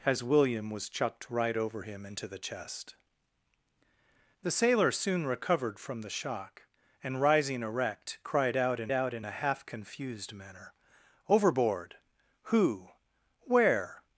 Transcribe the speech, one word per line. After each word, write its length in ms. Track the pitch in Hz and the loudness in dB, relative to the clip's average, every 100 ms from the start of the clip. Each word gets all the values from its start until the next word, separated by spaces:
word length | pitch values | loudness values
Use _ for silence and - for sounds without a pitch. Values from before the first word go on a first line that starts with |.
As 200 | - 127 | 0 0
William 480 | 120 147 139 113 107 | 4 4 4 0 -4
was 180 | 107 - | -8 -8
chucked 400 | - 117 - - | -2 -2 -4 -6
right 260 | 120 117 | -2 0
over 280 | 110 110 110 | 0 -2 -4
him 220 | 104 98 | -10 -12
into 220 | 101 101 98 | -12 -10 -10
the 120 | 95 | -10
chest 560 | - 98 82 - - _ _ _ _ _ _ _ _ _ _ _ _ _ _ _ | -10 -10 -10 -12 -14 _ _ _ _ _ _ _ _ _ _ _ _ _ _ _
the 80 | 180 | -4
sailor 380 | - 233 240 156 | 2 4 6 4
soon 380 | - 196 180 147 | 2 0 0 0
recovered 500 | 123 - 165 120 101 | -2 2 2 2 -6
from 240 | - 117 | -10 -8
the 80 | 107 | -8
shock, 560 | - 143 107 98 - _ _ _ _ | -8 -6 -6 -8 -20 _ _ _ _
and 180 | 135 131 | -6 2
rising 400 | 143 156 139 131 | 6 6 2 -4
erect, 560 | 113 117 120 101 - - | -4 -2 -2 -4 -14 -14
cried 340 | - 147 131 127 | -2 0 2 2
out 220 | 127 120 | 0 0
in 120 | 113 | -2
out 220 | 131 131 | -2 -2
in 120 | 117 | -4
a 60 | 104 | -8
half 340 | 98 143 135 | -4 -2 -4
confused 680 | - 113 101 - 135 110 - | -8 -12 -12 -10 -8 -8 -12
manner, 420 | 104 98 95 90 _ _ _ _ _ - | -14 -16 -18 -20 _ _ _ _ _ 2
"Overboard! 680 | 208 196 131 117 92 85 - _ _ _ _ - | 4 6 4 2 0 -6 -20 _ _ _ _ 0
Who? 420 | 226 175 98 92 _ _ _ _ _ | 4 4 2 -10 _ _ _ _ _
Where? 600 | - 247 214 110 90 - _ | 0 4 4 2 -2 -14 _